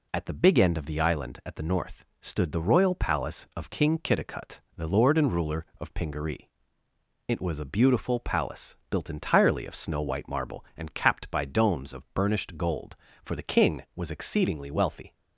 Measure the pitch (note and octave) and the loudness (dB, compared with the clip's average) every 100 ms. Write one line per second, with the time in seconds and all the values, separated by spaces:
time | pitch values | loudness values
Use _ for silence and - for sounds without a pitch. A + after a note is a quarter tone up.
0 | _ F2 - D2+ F#3 D3+ F2+ E2 D2 D2+ | _ -6 -6 4 4 6 4 4 -2 0
1 | D#2+ D#2+ B1 - - - D#2+ F#2 - - | 2 0 -4 -10 -12 -6 -2 -2 -2 -12
2 | _ _ - - E2 E2 E2+ D3 F#3+ F3+ | _ _ -4 -2 0 0 2 4 2 0
3 | - D2 C#2 - - - - - D3+ D#3+ | 0 0 0 -6 -8 -12 -10 0 2 2
4 | - G#2 - - - - _ - D#2+ G2 | 0 0 0 -10 -12 -20 _ -6 0 4
5 | B2+ D#3 D3 E2+ D#2 D#2 - _ E2 - | 4 4 2 2 0 -4 -6 _ -6 -4
6 | D#2+ D2 D#2 C#2 _ _ _ _ _ _ | -4 -4 -4 -6 _ _ _ _ _ _
7 | _ _ - A#2+ F2+ D2+ C#2 G2 C3 B2 | _ _ -6 -4 -2 -4 -2 2 4 4
8 | - B2 - F2 C2 - - - _ F#2+ | 0 -4 0 -2 -2 -6 -8 -10 _ -4
9 | - D2+ - F3+ F#3 C#2 G#1+ - - D2+ | -4 -8 2 4 4 0 -4 -4 -2 -2
10 | D2 C2+ - C#2 B1 G1+ - - D#2 - | -2 -4 -4 -6 -6 -10 -14 -10 -10 4
11 | B2+ - - D#2 C#2+ F2 A2 D#2 C2+ C2 | 4 4 -4 -4 0 2 2 2 -4 -10
12 | - - G2+ G#2 - D#2+ F2 D2 - - | -6 -2 0 0 -4 -4 -2 -2 -8 -20
13 | _ _ - D#2+ - - C3+ D2+ - - | _ _ -8 -8 0 4 4 2 -10 -8
14 | E2 D#2 - G#3 E3 D2+ C#2+ D#2+ F2+ - | -6 -4 -2 0 0 -2 -4 -2 -2 -2
15 | - _ _ | -18 _ _